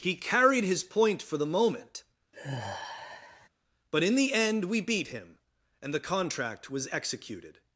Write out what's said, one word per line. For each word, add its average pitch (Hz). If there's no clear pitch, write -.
He 180
carried 254
his 180
point 214
for -
the 147
moment, 180
but 156
in 196
the 269
end 220
we 214
beat 190
him, 87
and 143
the 147
contract 143
was 135
executed. 95